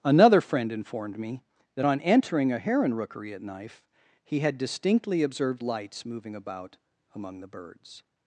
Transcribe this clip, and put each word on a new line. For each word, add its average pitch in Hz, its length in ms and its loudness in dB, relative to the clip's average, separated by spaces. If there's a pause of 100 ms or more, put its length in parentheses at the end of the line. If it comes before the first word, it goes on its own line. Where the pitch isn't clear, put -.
Another 175 380 8
friend 117 300 -4
informed 107 480 -8
me 113 220 -8 (340)
that 135 100 -2
on 139 180 2
entering 165 500 2
a 117 80 -4
heron 208 340 0
rookery 107 400 -8
at 98 80 -14
knife 101 420 -14 (400)
he 147 160 -4
had 143 180 0
distinctly 180 680 0
observed 131 400 -4
lights 113 440 -8
moving 113 300 -10
about 95 420 -14 (360)
among 95 260 -14
the 98 80 -18
birds." - 560 -20 (240)